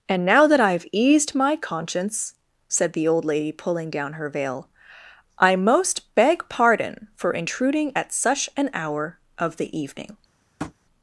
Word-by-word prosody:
'And 185 -2 0
now 280 +11 +7
that 300 -2 +5
I've 185 -6 +2
eased 285 +7 +3
my 275 +2 +2
conscience,' 180 - -5 0.3
said 175 -3 0
the 160 -2 -2
old 165 0 +1
lady, 150 0 -2
pulling 165 +1 -6
down 145 -2 -6
her 155 -2 -8
veil, 135 -3 -6 0.7
'I 185 0 +6
most 300 - +1
beg 300 +11 +4
pardon 230 -1 +1
for 175 - -2
intruding 270 - -2
at - - -3
such 270 +4 +1
an 280 -1 -1
hour 150 +1 -6 0.2
of 165 -1 -3
the - - -7
evening. 155 +8 -11
185 Hz, 150 wpm, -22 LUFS, 160-270 Hz, 0.7 s, now